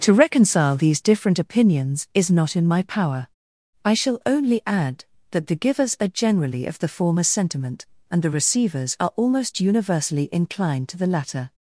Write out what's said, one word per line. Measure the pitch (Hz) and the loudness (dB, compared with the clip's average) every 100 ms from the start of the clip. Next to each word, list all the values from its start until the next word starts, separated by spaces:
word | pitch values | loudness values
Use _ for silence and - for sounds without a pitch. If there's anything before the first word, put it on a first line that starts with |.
To | - | 4
reconcile | 202 311 285 202 180 147 139 | 6 6 4 4 4 2 2
these | 156 151 | 2 2
different | - 214 208 175 | 2 2 2 0
opinions | 165 233 220 147 135 143 - | 0 2 4 2 -2 -6 -2
is | 196 185 | -2 2
not | 170 156 | 2 2
in | 180 | 0
my | 170 175 | 2 0
power. | 180 214 170 131 131 _ _ _ _ _ | -2 -2 -2 -4 -8 _ _ _ _ _
I | 202 | 0
shall | 220 269 233 | 0 0 -2
only | - 285 269 233 | 0 0 2 0
add, | - 202 139 131 - _ _ | 0 -2 -2 -4 -16 _ _
that | 180 156 | -6 -2
the | 160 | -2
givers | 254 277 262 - | -2 0 -2 -2
are | 202 | -4
generally | - 226 202 139 123 - | -2 0 2 0 -4 -8
of | 165 | -6
the | 160 | -8
former | - 175 170 | -2 0 0
sentiment, | 170 - 175 139 127 123 - - _ | 0 -2 -2 -4 -8 -10 -16 -20 _
and | 175 | -2
the | 165 | 0
receivers | 147 - 247 226 147 131 - | -2 -2 0 0 -2 -6 -4
are | 180 - | -4 -2
almost | 247 262 247 - | 0 0 -4 -2
universally | 185 226 190 165 - 147 143 | 0 0 0 -2 -2 -4 -2
inclined | 170 170 - 180 135 131 | -2 -4 -2 -2 -2 -6
to | 175 | -4
the | |
latter. | 185 175 135 135 127 _ _ | -2 -2 -4 -8 -10 _ _